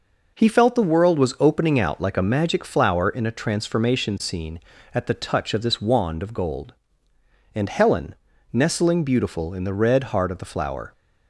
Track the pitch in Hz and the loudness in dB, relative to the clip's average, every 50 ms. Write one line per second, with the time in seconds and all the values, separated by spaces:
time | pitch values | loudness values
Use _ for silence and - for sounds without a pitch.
0 | _ _ _ _ _ _ _ - 220 220 - 240 240 240 240 254 220 165 160 165 | _ _ _ _ _ _ _ 2 2 4 6 6 4 4 4 2 2 2 4 4
1 | 170 180 170 147 131 123 - _ 143 156 151 - 160 160 147 127 98 87 - - | 4 4 6 4 2 2 2 _ 2 2 4 2 0 2 2 2 2 0 0 -2
2 | - 98 - 98 92 98 123 143 170 170 - - - - - 151 127 101 87 87 | -4 -2 -2 -2 0 0 0 0 0 -2 -2 -6 -6 -2 0 2 2 2 2 2
3 | 90 101 - 127 113 113 113 - - 117 104 104 - - - 117 113 120 127 127 | 0 0 -2 -2 -4 -4 -6 -4 -4 -2 -2 -2 -4 -2 -2 0 2 2 0 0
4 | - 117 101 95 - - - 85 80 78 82 82 _ - - - - - - 123 | -2 -4 -4 -6 -6 -8 -6 -8 -8 -8 -10 -12 _ -20 -20 -20 -20 -6 -6 -6
5 | - - 113 - - - - 123 - - - 104 110 117 - - 101 107 127 120 | -4 -4 -6 -6 -4 -2 -2 -2 -2 -2 -4 -2 -2 -2 -4 -2 0 0 0 2
6 | 90 82 80 80 98 107 117 - 92 80 67 69 - - _ _ _ _ _ _ | 0 -2 -4 -6 -8 -8 -6 -6 -4 -4 -6 -8 -10 -14 _ _ _ _ _ _
7 | _ _ _ _ _ _ _ _ _ _ _ 107 104 95 - - 208 226 143 80 | _ _ _ _ _ _ _ _ _ _ _ -6 -6 -4 0 2 2 2 2 0
8 | 73 90 - _ _ _ _ _ _ _ - 117 139 170 - - 175 170 170 175 | -4 -10 -16 _ _ _ _ _ _ _ 0 0 2 2 2 0 0 2 2 0
9 | 156 139 127 120 104 - - 85 80 80 98 92 92 101 95 98 110 113 127 135 | 0 0 0 0 0 -2 -4 -6 -6 -6 -6 -6 -6 -4 -2 0 2 2 2 2
10 | 135 110 - 98 90 90 92 - 107 - - 90 76 69 67 64 57 - _ _ | 0 0 -2 -2 -2 -2 -4 -8 -10 -8 -6 -6 -6 -4 -6 -8 -12 -14 _ _
11 | _ _ _ _ _ | _ _ _ _ _